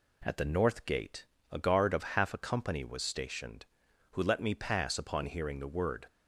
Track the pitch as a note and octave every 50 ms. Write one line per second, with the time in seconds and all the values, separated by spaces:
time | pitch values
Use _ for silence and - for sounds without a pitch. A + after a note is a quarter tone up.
0 | _ _ _ _ - - - - C#2+ D2 D#2 F2+ G#2+ A#2 - - - - C#2+ B1
1 | G1+ - - - - _ _ _ _ _ - D#2+ - F2+ F2+ G2 G2+ G#2 F#2 D#2+
2 | - - - G2+ G2 - - - - - B2+ A#2+ - - F2 D2 C2 A1+ B1 B1+
3 | - - - - C2 B1+ - - C2 A#1 A1 - - _ _ _ _ _ _ _
4 | _ _ - F#2+ F2+ F2+ - - A2+ A2 G2+ - - - A2+ F#2+ D2 C2 - -
5 | D2 - - D2+ D2 C#2+ - E2+ D#2 D2 C#2+ C#2 C#2 C#2 D2 F2+ F2+ D#2+ B1+ A#1
6 | - - _ _ _